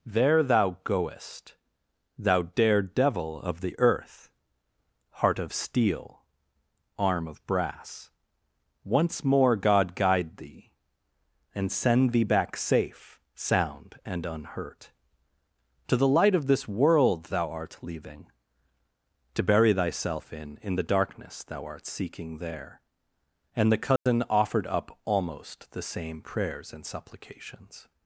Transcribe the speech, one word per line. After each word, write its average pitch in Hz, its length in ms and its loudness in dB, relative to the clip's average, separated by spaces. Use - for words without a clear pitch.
There 131 360 4
thou 110 420 2
goest, - 720 -4
thou 95 240 4
dare 104 400 4
devil 95 580 -2
of 87 220 -4
the 90 160 -4
earth, - 540 0
heart - 280 0
of 90 160 -6
steel, - 720 -2
arm 92 300 0
of 78 180 -14
brass; - 640 -4
once 143 400 0
more, 135 320 4
God 98 400 4
guide 92 420 2
thee - 360 -18
and 98 180 -2
send 123 420 2
thee 117 100 4
back 101 340 0
safe, - 600 -2
sound, 80 680 -2
and 90 220 -6
unhurt 80 640 -10
to - 80 2
the 127 120 2
light 175 260 4
of 151 140 0
this 135 200 2
world 113 580 2
thou 85 260 -2
art 80 320 -10
leaving 78 480 -12
to - 80 -2
bury 104 280 4
thyself 87 600 -4
in 76 300 -12
in 95 140 -2
the 87 60 0
darkness 95 600 -2
thou 73 200 -10
art 76 220 -14
seeking 80 540 -8
there;" 76 420 -10
and 110 160 4
the 110 60 4
cousin 120 540 2
offered 107 340 2
up 90 400 -4
almost 92 680 -4
the - 100 -8
same 80 400 -8
prayers 80 500 -6
and 80 140 -14
supplications. - 1000 -16